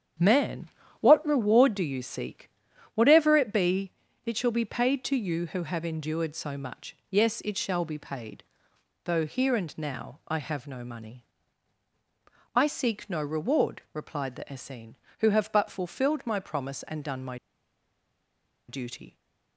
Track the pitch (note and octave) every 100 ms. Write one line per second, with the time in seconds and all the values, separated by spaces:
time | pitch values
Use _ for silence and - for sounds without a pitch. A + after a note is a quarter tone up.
0 | _ - F3+ C4+ E3 B2 D3 _ - _
1 | A3 D4+ D4 C#4+ G#3 A3+ C4 G#3 D#3 C3
2 | B2 - B2 - - _ _ _ - -
3 | B3 D#4 D4+ D4+ A3+ G3+ F3 F#3+ G3 _
4 | _ _ - A3+ B3 A3+ A3 - B3 C4+
5 | - C4+ G3 E3 E3+ F#3 D3 E3+ E3 D#3+
6 | D3+ D#3+ D#3+ - D3+ C#3 C3+ - - -
7 | _ F#3+ A3+ - G#3+ G3 - F3+ D#3+ D3+
8 | - C3+ A2+ - _ _ _ _ _ _
9 | - E3+ D#3 - C4 A#3 E3+ - D3+ -
10 | - C3 - D#3 C3 D3 D3 B2+ B2 A#2
11 | A2+ B2+ _ _ _ _ _ _ _ _
12 | _ _ _ _ _ B3 D4 - B3 G#3+
13 | - E3+ D3 D#3 F3 D4+ D#3+ A#2+ _ D#3
14 | - D3 C3+ B2+ - C3+ - B2 A2+ B2+
15 | _ _ A3 G#3+ - G#3 - - F3+ -
16 | C4+ D4+ - G3+ - D3 C3+ C#3 - D#3
17 | D3 C3 C3 B2 _ _ _ _ _ _
18 | _ _ _ _ _ _ - C3+ A#2+ -
19 | A#2+ _ _ _ _